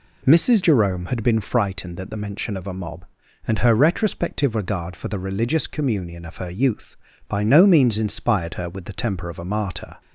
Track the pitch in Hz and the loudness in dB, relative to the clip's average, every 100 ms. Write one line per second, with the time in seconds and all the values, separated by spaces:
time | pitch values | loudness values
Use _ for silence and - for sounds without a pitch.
0 | _ _ 131 170 - 226 180 131 101 90 | _ _ 4 4 6 4 4 4 2 0
1 | 92 120 113 113 - 120 98 95 90 87 | -4 -2 0 0 0 0 0 -4 -8 -8
2 | 95 107 101 98 - 95 92 92 85 73 | -8 -6 -6 -6 -6 -6 -6 -6 -8 -8
3 | - _ _ _ - 110 120 113 156 - | -14 _ _ _ -2 4 4 6 2 2
4 | 220 - 170 - 135 110 92 95 87 87 | -2 -2 -4 0 -2 0 -2 -4 -4 -8
5 | 107 98 95 98 120 151 - - 143 101 | -6 -4 -4 -2 0 0 -2 -2 0 0
6 | 87 85 85 - 90 92 135 - - - | -4 -8 -10 -8 -8 0 0 0 -12 -20
7 | - _ - 104 104 143 202 165 127 104 | -20 _ -4 -2 4 6 6 6 4 2
8 | 107 - - 101 85 - 87 95 87 - | -2 -2 0 0 -2 -6 -6 -6 -8 -4
9 | 117 92 85 85 87 107 98 - - 71 | -2 -2 -4 -6 -4 -2 -2 -6 -10 -16
10 | _ | _